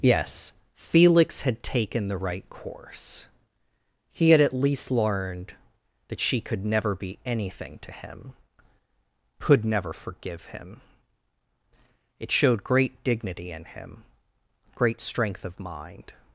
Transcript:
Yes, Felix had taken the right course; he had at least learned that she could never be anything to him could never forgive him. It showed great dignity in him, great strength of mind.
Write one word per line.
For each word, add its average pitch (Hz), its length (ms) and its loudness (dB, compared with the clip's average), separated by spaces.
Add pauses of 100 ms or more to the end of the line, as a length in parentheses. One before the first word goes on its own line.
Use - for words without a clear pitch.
Yes, 98 520 2 (220)
Felix 170 640 6
had 120 220 -2
taken 110 440 -2
the 98 100 -4
right 92 320 -6
course; - 760 -8 (840)
he 160 200 4
had 156 100 8
at 139 140 2
least 135 360 0
learned 95 680 -2 (520)
that - 140 -8
she - 180 0
could 101 260 -4
never 107 300 0
be 92 300 -10
anything 98 540 -6
to - 120 -12
him 90 420 -14 (1040)
could 127 260 6
never 98 280 0
forgive - 540 -10
him. - 340 -14 (1400)
It - 140 -8
showed 123 320 4
great 131 380 0
dignity 90 500 -4
in 80 100 -12
him, - 400 -16 (720)
great 117 260 -2
strength - 460 -4
of 90 140 -10
mind. 87 540 -12 (220)